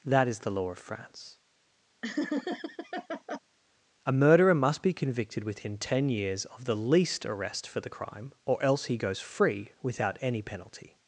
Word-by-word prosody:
That 135 -3 +5
is 115 -4 -3
the 110 - -4
law 95 -2 -2
of 90 - -13
France. - - -13 2.7
A 135 - +1
murderer 165 +7 +8
must 145 +2 +2
be 190 -1 +3
convicted 120 -8 -3
within 105 -1 -7
ten 130 +6 +1
years 100 -3 -2
of 125 - -17
the 115 - +1
least 155 +11 +3
arrest - - -5
for - - -5
the - - -10
crime 135 +2 -11
or 130 - +1
else 135 +1 +3
he 125 - -1
goes 95 -3 -3
free 100 0 0
without 125 -3 -2
any 125 -4 -1
penalty." - - -14
125 Hz, 155 wpm, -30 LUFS, 105-140 Hz, 2.7 s, murderer